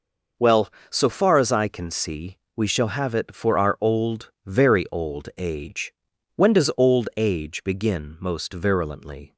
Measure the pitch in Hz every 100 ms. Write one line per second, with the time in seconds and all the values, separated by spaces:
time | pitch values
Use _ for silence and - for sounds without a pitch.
0 | _ _ _ _ 120 110 101 - - -
1 | 117 - 190 156 120 113 107 - 87 -
2 | - 76 87 - _ - 107 - 113 98
3 | 139 113 - - 113 90 101 - 110 113
4 | 113 113 - _ 98 98 139 101 - 85
5 | 80 73 - - 87 78 78 - - _
6 | _ _ _ - 202 196 147 - 127 127
7 | 107 - 110 85 78 - 98 95 110 87
8 | 73 80 90 82 - 90 101 95 78 69
9 | 76 71 73